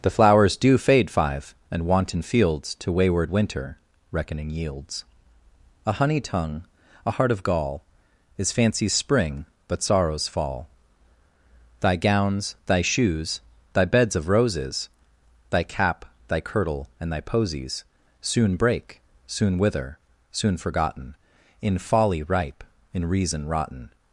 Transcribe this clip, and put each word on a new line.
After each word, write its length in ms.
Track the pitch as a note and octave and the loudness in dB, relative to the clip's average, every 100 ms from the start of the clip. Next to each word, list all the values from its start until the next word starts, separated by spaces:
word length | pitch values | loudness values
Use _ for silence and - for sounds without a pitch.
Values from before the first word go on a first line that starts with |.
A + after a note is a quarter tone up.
The 60 | F#2+ | 0
flowers 480 | - G#2+ G#2+ G2+ - | 4 6 8 6 4
do 220 | C3 B2+ | 4 4
fade; 320 | - C3+ F#2 | 6 4 4
five 420 | - D2 C#2 - _ _ | 0 -2 -4 -10 _ _
and 160 | - | -4
wanton 380 | E2 F#2 F2+ F2 | 2 2 2 -4
fields 500 | - A#2+ F2+ D2+ - | 0 2 2 0 -6
To 160 | - - | -8 -2
wayward 400 | F2 F#2 E2+ D#2 | 2 2 2 0
winter 520 | G2 G#2 - C2+ C#2+ _ _ _ | 0 -2 -4 -10 -14 _ _ _
reckoning 360 | E2 D2+ D2+ D2+ | -6 -4 -6 -6
yields: 540 | D#2+ D#2 C#2 C#2+ - - _ _ _ _ _ _ _ | -6 -6 -8 -12 -14 -14 _ _ _ _ _ _ _
A 80 | - | -4
honey 280 | G2+ C#3+ D#3 | 0 0 0
tongue, 440 | - F#2+ D#2+ D2+ - _ _ - | -2 -4 -4 -8 -12 _ _ -8
a 60 | - | -6
heart 220 | - C3 | 0 0
of 100 | G#2 | 0
gall, 400 | G2 E2+ C#2+ C#2+ _ _ _ _ _ - | 0 -2 -2 -8 _ _ _ _ _ -6
Is 160 | F#2+ | -4
fancy's 400 | - A2+ - G#2 | 2 2 2 -2
spring, 520 | - - C#3 D#2+ C#2+ D2 _ _ | -2 0 0 0 -4 -12 _ _
but 160 | G#2 | -6
sorrow's 460 | - G2+ E2 D#2 - | 2 2 2 -2 -4
fall. 400 | F2+ C#2+ B1+ D2 _ _ _ _ _ _ _ _ - - _ | -4 -4 -6 -12 _ _ _ _ _ _ _ _ -20 -20 _
Thy 160 | G2 F#2 | 0 2
gowns, 580 | G#2 G2+ G2+ G2 - - - | 4 4 2 0 -4 -10 0
thy 140 | F#2 | 0
shoes, 600 | F2 - A2+ D#2 D#2+ - - _ _ | 2 2 2 0 -6 -10 -12 _ _
thy 120 | G2 | 0
beds 300 | F#2 B2 A#2 | 2 2 2
of 140 | F2+ D#2 | 0 2
roses, 600 | G#2 B2 E2+ C2 - - _ _ _ _ _ _ | 2 2 -2 -6 -8 -12 _ _ _ _ _ _
Thy 140 | F2+ | -2
cap, 400 | E2 - F#2+ - - _ _ | -2 0 -2 -2 -12 _ _
thy 100 | E2 | -4
kirtle, 500 | - A2 E2 C#2+ C#2+ _ | -2 -4 -2 -4 -8 _
and 100 | E2+ | -6
thy 80 | D2+ | -6
posies 640 | - A#2 G#2 D2+ C2 - - _ _ _ | -4 -2 -2 -4 -8 -12 -14 _ _ _
Soon 340 | - A#2+ A2 | -4 0 2
break, 480 | F2+ A#2 F#2 - - _ _ - | 2 0 -2 -8 -20 _ _ -14
soon 320 | - G#2 F2+ | -2 0 2
wither, 400 | G#2 F2 C2 - _ _ _ | 0 0 -8 -14 _ _ _
soon 260 | - G#2+ F2+ | -4 -2 -2
forgotten, 600 | F2+ E2 D#2 - B1+ - _ _ _ _ | -2 -2 -2 -4 -16 -16 _ _ _ _
In 160 | A2 F#2 | -2 -2
folly 460 | - A#2 G#2+ E2 | 0 2 2 0
ripe, 400 | D2+ F#2 D2 - - _ _ | 0 -2 -2 -10 -20 _ _
in 120 | F#2 | -6
reason 420 | E2+ F#2+ F2 D#2 D2 | 0 0 0 -4 -4
rotten. 460 | D#2+ D2 B1+ A#1 _ _ | -4 -4 -10 -16 _ _